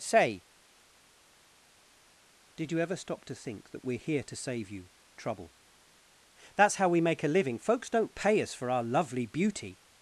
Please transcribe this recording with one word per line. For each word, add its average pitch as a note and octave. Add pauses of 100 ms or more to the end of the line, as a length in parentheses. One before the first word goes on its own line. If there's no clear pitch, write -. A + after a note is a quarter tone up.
Say, C3+ (2000)
did D#3+
you E3
ever E3+
stop -
to B2+
think -
that -
we're B2
here C#3
to -
save A#2
you F#2 (280)
trouble? F#2+ (1040)
That's G3+
how F#3+
we E3+
make E3
a D3+
living C#3
folks A#3
don't A3+
pay G3
us -
for B2
our B2
lovely B2
beauty! C#3+ (180)